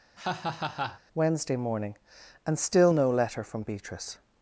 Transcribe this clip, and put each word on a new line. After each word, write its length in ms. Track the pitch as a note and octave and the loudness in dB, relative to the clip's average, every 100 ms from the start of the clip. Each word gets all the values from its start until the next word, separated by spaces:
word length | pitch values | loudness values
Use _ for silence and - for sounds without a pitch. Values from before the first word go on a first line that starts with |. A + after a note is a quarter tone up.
| _ - F#3 E3 E3 D#3 G3+ - B2+ - _ | _ -8 -6 -4 -6 -6 -8 -6 -8 -8 _
Wednesday 420 | D#3+ D#3+ D#3+ - B2+ | 0 2 0 -2 -2
morning, 400 | A#2+ A2 G#2 - _ - - - - | -2 -4 -4 -10 _ -20 -20 -10 -4
and 120 | D#3 | -2
still 340 | - F3+ F3 | 2 6 6
no 200 | D#3 C3 | 6 4
letter 340 | B2 A#2 - | 2 0 -2
from 180 | G#2+ A2+ | -8 -8
Beatrice. 560 | G#2+ G2+ - A2+ - - _ _ | -6 -8 -8 -12 -12 -14 _ _